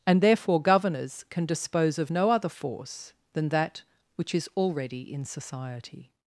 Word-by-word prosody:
And 185 0 +6
therefore 205 -5 +5
governors 190 -6 +2
can 175 -2 -2
dispose 165 -1 0
of 160 0 -2
no 180 +5 +3
other 225 -7 +3
force - - -10 0.2
than 155 -1 -1
that 155 +1 -1 0.3
which 170 0 -5
is 175 -3 -1
already 145 -10 -3
in 140 -1 -7
society. 130 -4 -11
165 Hz, 155 wpm, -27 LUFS, 145-185 Hz, 0.3 s, And